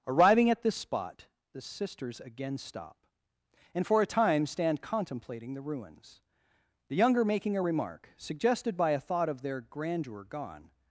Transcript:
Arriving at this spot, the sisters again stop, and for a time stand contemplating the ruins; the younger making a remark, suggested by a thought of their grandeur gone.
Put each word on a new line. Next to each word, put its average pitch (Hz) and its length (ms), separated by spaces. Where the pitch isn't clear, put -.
Arriving 196 420
at 233 160
this 220 140
spot, - 500
the 135 80
sisters - 600
again 135 360
stop, - 500
and 180 100
for 214 160
a 202 60
time 160 400
stand 160 340
contemplating 127 720
the 135 80
ruins; 123 600
the 139 60
younger 240 300
making 208 320
a 190 60
remark, 143 560
suggested 226 600
by 165 140
a 139 100
thought 170 280
of 131 120
their 135 200
grandeur 147 640
gone. 92 480